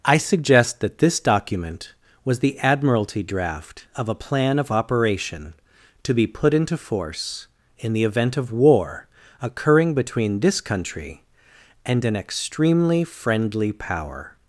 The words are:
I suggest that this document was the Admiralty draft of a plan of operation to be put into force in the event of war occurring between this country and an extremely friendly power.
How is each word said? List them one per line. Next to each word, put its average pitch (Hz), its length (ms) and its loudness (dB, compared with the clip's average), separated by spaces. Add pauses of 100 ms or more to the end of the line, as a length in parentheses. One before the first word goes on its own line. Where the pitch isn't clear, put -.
I 143 140 4
suggest 135 600 2
that - 180 -4
this 165 220 2
document 90 720 -2 (320)
was 127 140 0
the 135 200 0
Admiralty 131 640 0
draft 87 640 -6 (100)
of 113 140 -4
a 110 60 -4
plan 135 440 -2
of 139 140 -2
operation 107 800 -2 (520)
to 127 100 -2
be 113 120 4
put 151 280 0
into 160 240 0
force - 720 -8 (300)
in 113 140 -4
the 110 120 2
event 120 340 0
of 127 120 -4
war 117 580 4 (340)
occurring 156 520 2
between 110 460 0
this 185 220 0
country 87 600 -8 (600)
and 120 220 0
an 110 100 0
extremely 165 880 0
friendly 110 680 -2
power. 76 600 -8 (140)